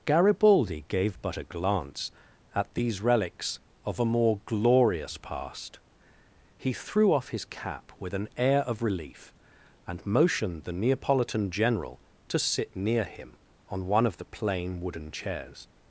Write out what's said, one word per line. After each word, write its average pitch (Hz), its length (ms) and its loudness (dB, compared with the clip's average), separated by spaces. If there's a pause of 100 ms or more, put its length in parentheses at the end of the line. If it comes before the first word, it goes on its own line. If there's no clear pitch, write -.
Garibaldi 165 800 4
gave 98 340 0
but 87 160 -4
a 76 60 -6
glance 85 680 -2 (440)
at - 180 -2
these 117 280 -2
relics 110 580 0 (260)
of 101 140 -4
a 120 60 4
more 113 400 2
glorious 110 720 2
past. - 640 -10 (800)
He 131 160 -2
threw 214 400 2
off 135 160 0
his - 160 -6
cap - 540 -10
with 92 140 -6
an 98 240 -4
air 135 240 2
of 113 200 -4
relief 92 500 -4 (560)
and 87 180 -8
motioned 101 580 2
the 90 80 -6
Neapolitan 113 760 0
general 90 520 0 (260)
to 160 120 -2
sit - 360 -4
near 107 280 0
him, - 340 -12 (320)
on 95 180 -4
one 107 180 4
of 110 120 0
the - 80 -10
plain 92 540 -4
wooden 80 320 -6
chairs. 71 560 -8 (240)